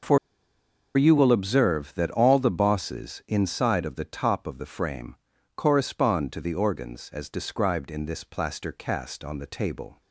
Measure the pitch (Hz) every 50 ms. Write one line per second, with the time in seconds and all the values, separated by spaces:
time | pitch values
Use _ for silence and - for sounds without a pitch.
0 | - - 147 139 _ _ _ _ _ _ _ _ _ _ _ _ _ _ _ 139
1 | 139 156 160 143 139 127 120 104 92 95 113 139 123 95 82 76 73 - - 90
2 | 85 82 - 107 117 127 135 139 127 117 90 85 101 101 104 95 - - 64 57
3 | 55 58 - - _ - 107 104 98 90 - - 131 117 107 90 73 78 67 -
4 | 78 _ - - - 120 104 - _ 80 69 65 71 - - - 90 78 69 62
5 | 58 - - _ _ _ _ _ _ _ _ - - 151 143 143 135 - - -
6 | 139 117 98 82 73 65 - - 71 87 80 85 104 107 90 - 64 58 60 60
7 | - - - 73 73 - - 92 - - - - 107 95 90 82 69 73 78 78
8 | 76 78 80 - - _ - - 82 76 - - - 80 78 - - - 104 73
9 | 64 65 - - - 71 76 69 69 - - - 110 87 67 64 60 52 - _
10 | _ _